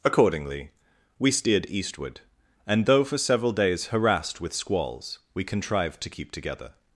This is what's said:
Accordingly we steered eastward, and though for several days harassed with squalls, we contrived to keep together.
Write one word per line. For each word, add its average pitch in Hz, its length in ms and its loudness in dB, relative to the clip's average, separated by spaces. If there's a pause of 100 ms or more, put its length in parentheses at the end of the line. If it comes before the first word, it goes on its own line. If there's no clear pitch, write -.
Accordingly 78 680 2 (480)
we 131 100 4
steered 107 400 2
eastward, 71 520 -8 (440)
and 107 220 2
though 135 160 6
for 139 160 -2
several 120 320 2
days 95 360 2
harassed 110 540 0
with 85 120 -6
squalls, 67 680 -6 (160)
we 98 80 -4
contrived 95 580 -4
to - 80 -10
keep - 220 -12
together. 73 400 -10 (240)